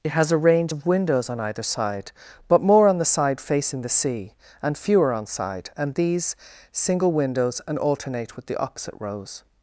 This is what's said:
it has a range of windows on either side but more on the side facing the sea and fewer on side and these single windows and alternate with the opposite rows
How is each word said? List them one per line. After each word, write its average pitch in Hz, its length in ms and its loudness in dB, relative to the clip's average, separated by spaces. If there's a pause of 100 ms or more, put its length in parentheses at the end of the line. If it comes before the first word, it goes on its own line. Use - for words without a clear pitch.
it 156 80 -4
has 156 200 0
a 165 60 4
range 165 360 4
of 151 160 -4
windows 170 420 2
on 120 120 -6
either 107 220 -6
side 104 500 -4 (340)
but 170 140 6
more 208 260 6
on 185 120 4
the 165 60 0
side 139 360 0
facing 143 400 -2
the 120 80 -8
sea 113 460 -4 (280)
and 147 140 -2
fewer 175 360 4
on 107 140 -4
side 95 500 -6
and 143 180 -4
these 175 420 -2 (340)
single 180 400 0
windows 131 560 0
and 151 100 -4
alternate 131 600 -4
with - 100 -16
the - 100 -4
opposite - 420 -8
rows 101 440 -10 (200)